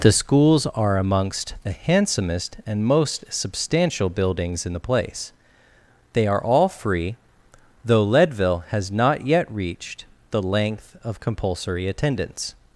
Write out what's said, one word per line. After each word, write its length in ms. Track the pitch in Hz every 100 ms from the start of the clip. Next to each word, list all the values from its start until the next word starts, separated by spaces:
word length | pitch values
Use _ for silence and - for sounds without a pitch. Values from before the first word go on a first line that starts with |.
The 100 | 110
schools 540 | - - 139 151 156 -
are 240 | - 104 98
amongst 560 | 95 95 95 - - -
the 120 | 101
handsomest 800 | - - 185 202 - 92 87 - -
and 220 | - 104 110
most 360 | 151 151 - -
substantial 800 | - - - - 160 175 - 95
buildings 560 | 92 92 87 87 87
in 80 | 90
the 80 | 87
place. 540 | - 127 - - - _ _ _ _ _ _ _ _
They 120 | 120
are 160 | 107 101
all 280 | - 135 185
free, 480 | - 107 87 87 120 _ _ _ - _ _
though 200 | 113 113
Leadville 600 | 104 127 175 110 92 87 -
has 220 | 107 95
not 340 | 104 123 151
yet 260 | 127 165 -
reached 540 | 107 90 87 - - - _ _
the 100 | 110
length 520 | 92 104 107 107 - -
of 160 | 120 104
compulsory 680 | - 110 98 - - 90 92
attendance. 680 | - 151 113 87 - - - _